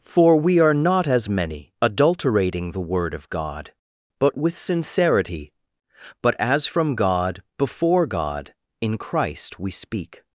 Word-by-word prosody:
For 165 -2 +5
we 170 +3 +4
are 155 -2 +6
not 175 +4 +2
as 125 -5 +1
many, 80 -8 -4
adulterating 105 - +1
the 95 - -6
word 90 -1 -3
of - - -11
God: 80 -2 -7 0.5
but 140 +1 +2
with 165 +4 -2
sincerity: 160 - +1 0.7
but - - +3
as 140 +4 +2
from 155 -6 -1
God, 95 -2 -1 0.2
before 165 +6 +1
God, 75 - -5 0.3
in 110 -1 -2
Christ - - -4
we 95 +1 -5
speak. 90 - -6
115 Hz, 140 wpm, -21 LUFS, -, 0.7 s, are